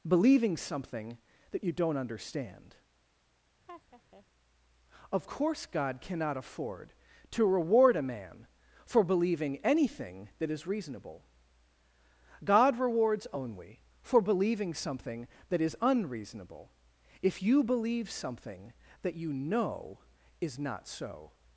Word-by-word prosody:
Believing 215 +2 +6
something 120 -8 -7 0.3
that - - -5
you 175 - 0
don't 165 -4 0
understand. 115 -4 -8 2.4
Of 190 -6 -2
course 305 +1 -2
God 135 -6 -3
cannot 160 -5 -3
afford 130 - -10 0.4
to 230 - +3
reward 205 +7 +7
a - - 0
man 105 -9 -9 0.4
for 230 -3 +5
believing 170 -6 +1
anything 105 - 0
that 160 -1 -3
is 155 +1 -6
reasonable. 190 -8 -7 1.2
God 235 +6 +7
rewards 225 -4 +2
only 115 - -9 0.2
for 240 - +5
believing 205 -2 +1
something 120 -5 -7 0.2
that 175 -2 0
is 160 0 0
unreasonable, 125 - -2 0.5
if 190 +1 +1
you 250 +9 +5
believe 235 -3 -1
something 105 -3 -9 0.3
that 180 -3 -3
you 165 -2 -6
know 155 - -3 0.4
is 150 -7 -5
not 140 -3 -6
so. - - -11
170 Hz, 110 wpm, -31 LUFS, 135-220 Hz, 2.4 s, reward